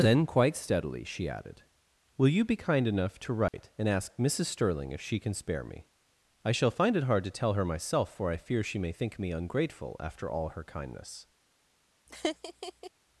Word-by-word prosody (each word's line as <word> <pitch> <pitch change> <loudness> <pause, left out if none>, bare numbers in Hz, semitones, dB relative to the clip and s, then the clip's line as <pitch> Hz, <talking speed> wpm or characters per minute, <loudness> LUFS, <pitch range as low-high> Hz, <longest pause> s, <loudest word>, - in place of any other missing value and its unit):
Then 130 +7 +8
quite 135 0 +5
steadily 75 -8 -1
she - - -4
added: - - -10 0.6
"Will 135 - +7
you 185 +12 +6
be 235 0 +2
kind 145 - +2
enough 95 -3 0
to - - -4
write, - - -1
and 110 - 0
ask 100 -1 0
Missus 145 +7 +2
Sterling 70 -6 0
if 75 - -9
she 110 - -2
can 100 +1 -3
spare - - -3
me? - - -15 0.5
I 110 - +2
shall 120 -1 +4
find 230 - +4
it 175 - +3
hard 105 -7 +3
to 95 - -5
tell 110 +3 +1
her 100 -1 +1
myself, 85 -1 0
for 90 -3 -2
I 85 - -2
fear 110 +6 -1
she 105 0 -3
may 85 -3 -3
think 105 +6 -5
me 95 -3 -3
ungrateful 90 - -3
after - - -7
all - - -3
her - - -11
kindness." - - -11
105 Hz, 190 wpm, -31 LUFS, 90-135 Hz, 0.6 s, Then